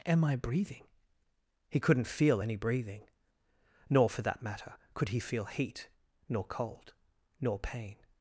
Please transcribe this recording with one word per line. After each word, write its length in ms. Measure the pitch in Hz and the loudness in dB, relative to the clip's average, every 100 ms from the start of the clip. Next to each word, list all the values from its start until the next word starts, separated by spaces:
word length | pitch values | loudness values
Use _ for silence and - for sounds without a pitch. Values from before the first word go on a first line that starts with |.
"Am 180 | - 165 | 2 2
I 120 | 151 | 2
breathing?" 520 | 127 117 147 202 - - _ _ _ _ _ _ _ _ | 0 -2 -2 -2 -8 -20 _ _ _ _ _ _ _ _
He 120 | 139 | 0
couldn't 260 | - 131 113 | 4 4 2
feel 340 | - 151 110 | 2 4 4
any 160 | 107 | 0
breathing. 540 | 104 113 127 104 104 - _ _ _ _ _ _ _ - | -2 -2 -2 -4 -12 -18 _ _ _ _ _ _ _ 4
Nor, 200 | 135 113 | 6 6
for 120 | - | 4
that 200 | 110 - | -4 -4
matter, 340 | 110 101 - - _ | -8 -10 -14 -20 _
could 140 | - 98 | -4 -2
he 100 | 117 | -2
feel 260 | - 120 | -2 -6
heat, 440 | 101 - 123 - - _ _ _ - | -4 -4 -4 -6 -18 _ _ _ -6
nor 160 | 113 | -4
cold, 480 | - - 117 - - _ _ _ _ _ | -4 -6 -6 -8 -20 _ _ _ _ _
nor 180 | 123 101 | -4 -2
pain. 380 | - 123 104 101 - _ | -6 -8 -10 -16 -20 _